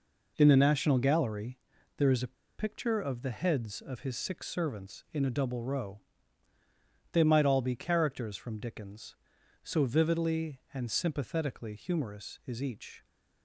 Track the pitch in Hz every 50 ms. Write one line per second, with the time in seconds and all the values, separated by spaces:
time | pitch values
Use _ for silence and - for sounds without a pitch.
0 | _ _ _ _ _ _ _ - 151 147 139 135 139 147 151 - - 156 135 127
1 | 120 135 151 170 139 110 107 104 104 123 127 _ _ _ _ _ _ _ _ -
2 | 143 135 131 120 123 - _ _ _ _ _ - - 208 - - - 240 226 214
3 | 175 143 127 120 123 131 113 - - 185 160 127 117 107 - - - 165 131 -
4 | - 135 123 - - - 180 _ - - - 180 170 147 117 101 95 98 - -
5 | _ _ - 151 139 135 117 143 135 123 123 120 117 127 139 135 110 98 98 107
6 | _ _ _ _ _ _ _ _ _ _ _ _ _ _ _ _ _ _ _ _
7 | _ _ - 170 160 156 156 156 147 139 135 135 117 127 127 - - - 175 170
8 | 160 143 - - 120 107 101 - - 123 110 104 110 120 - - 104 98 101 107
9 | - - - _ _ _ _ _ _ _ _ _ _ - - 165 143 123 117 156
10 | 160 156 165 165 165 165 160 160 160 156 139 - _ _ - 135 123 117 - -
11 | - 170 - 147 127 - - 165 151 139 - - 120 110 107 - - - 175 165
12 | 127 104 101 101 - - - - _ - 120 113 139 135 110 - - - - -
13 | _ _ _ _ _ _ _ _